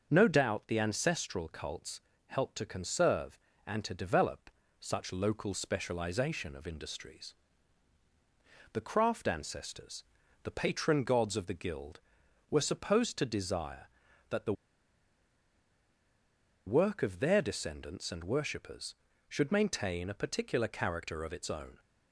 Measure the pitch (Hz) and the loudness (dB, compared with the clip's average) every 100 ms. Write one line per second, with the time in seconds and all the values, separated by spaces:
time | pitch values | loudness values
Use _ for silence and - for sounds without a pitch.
0 | _ 156 220 151 127 107 - 110 107 101 | _ 6 8 6 4 0 0 2 2 2
1 | 165 170 - 98 80 - 73 85 - - | 0 0 -2 -4 -6 -8 -8 -8 -10 -12
2 | _ _ _ - 131 - 107 92 87 - | _ _ _ -2 -2 -4 -8 -6 -4 4
3 | 170 92 67 - _ _ - 107 - 92 | 4 4 -2 -14 _ _ -6 -6 -4 -8
4 | 90 147 139 69 - _ _ _ - 98 | 2 4 4 -2 -18 _ _ _ -4 -4
5 | - 92 104 107 104 92 - 98 - 87 | -2 0 0 0 -4 -6 -2 -4 -2 -4
6 | 85 92 143 156 78 69 87 78 73 - | -2 0 -2 -4 -8 -8 -10 -8 -10 -10
7 | - 80 - - _ _ _ _ _ _ | -12 -16 -18 -18 _ _ _ _ _ _
8 | _ _ _ _ _ - - 110 - 214 | _ _ _ _ _ -20 -8 -8 0 4
9 | 226 226 - 82 71 - - - - - | 4 2 -2 -2 -6 -8 -10 -12 -14 -16
10 | _ _ _ _ - - 170 - - 151 | _ _ _ _ -8 -2 -2 0 2 2
11 | 120 123 110 104 90 92 95 73 71 - | 4 2 2 -2 -4 -4 -4 -4 -8 -14
12 | _ _ _ _ _ 147 - - - 214 | _ _ _ _ _ 2 2 -2 2 2
13 | 240 - 131 107 90 90 73 69 - _ | 2 -2 0 0 0 -2 -2 -8 -16 _
14 | _ _ _ 110 - 101 _ _ _ _ | _ _ _ -2 -2 -4 _ _ _ _
15 | _ _ _ _ _ _ _ _ _ _ | _ _ _ _ _ _ _ _ _ _
16 | _ _ _ _ _ _ 92 127 202 - | _ _ _ _ _ _ 2 4 4 0
17 | 117 90 147 202 117 - 90 73 73 92 | -4 0 4 4 4 -4 -6 -8 -10 -8
18 | - 85 87 139 147 78 - 60 - - | -8 -8 -2 -2 -2 -8 -10 -12 -12 -14
19 | _ _ _ - 139 202 214 - 98 87 | _ _ _ 0 2 4 2 2 -2 -2
20 | 90 - 156 - 233 127 110 - 104 85 | -4 -4 -2 -2 0 0 0 0 -2 -2
21 | - 80 80 80 - 80 65 65 _ _ | -6 -6 -6 -6 -6 -6 -8 -18 _ _
22 | _ | _